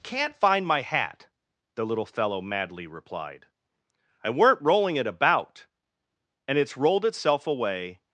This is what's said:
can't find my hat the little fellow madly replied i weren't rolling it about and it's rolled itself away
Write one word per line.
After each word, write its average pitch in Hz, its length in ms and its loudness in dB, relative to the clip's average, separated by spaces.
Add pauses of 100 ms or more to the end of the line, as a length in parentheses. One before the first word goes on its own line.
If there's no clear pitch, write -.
can't 285 320 -4
find 196 320 4
my 151 160 0
hat 120 460 -4 (480)
the 113 100 -4
little 110 200 -4
fellow 104 360 -2
madly 92 460 -6
replied 78 580 -12 (800)
i 107 60 -2
weren't 202 320 4
rolling 180 360 2
it 120 100 -2
about 135 580 0 (800)
and 139 100 0
it's 143 180 0
rolled 175 300 2
itself 151 420 0
away 98 520 -4 (140)